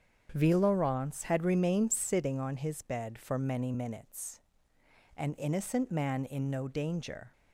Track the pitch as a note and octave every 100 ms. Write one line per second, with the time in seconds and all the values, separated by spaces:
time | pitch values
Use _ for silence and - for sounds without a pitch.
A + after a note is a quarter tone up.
0 | _ _ - D3 D#3+ F3 G3+ G3 D3 C3
1 | C3+ - - E3+ F3 F#3 F3 F#3+ A3 -
2 | - F#3+ C#3 C3+ C3+ C3+ D#3 D3+ - A#2+
3 | A2+ A2+ - C3 C3+ B2+ B2+ B2 A#2+ G#2+
4 | - - - - _ _ _ _ _ -
5 | _ - C#3+ - D3 F3 G3 B3 B3+ D#3+
6 | C#3 C3+ C3+ C#3+ C3+ C3+ C3+ D3 D3+ E3+
7 | - - - _ _